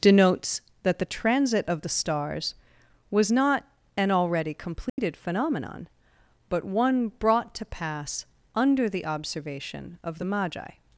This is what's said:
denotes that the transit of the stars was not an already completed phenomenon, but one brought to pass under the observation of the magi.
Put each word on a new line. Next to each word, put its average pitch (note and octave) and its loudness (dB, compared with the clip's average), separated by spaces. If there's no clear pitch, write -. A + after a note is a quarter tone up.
denotes G3 6
that F3+ 0
the F#3 -2
transit A#3 0
of D#3+ -2
the E3 -8
stars D3+ -4
was G#3 2
not C4+ 2
an G3 2
already E3+ 2
completed - -6
phenomenon, F3+ -4
but F3 -2
one A#3 0
brought A3 2
to - -10
pass D3+ -8
under C4 2
the F#3 -4
observation D3+ -8
of D#3+ -8
the F3 -6
magi. G3 -4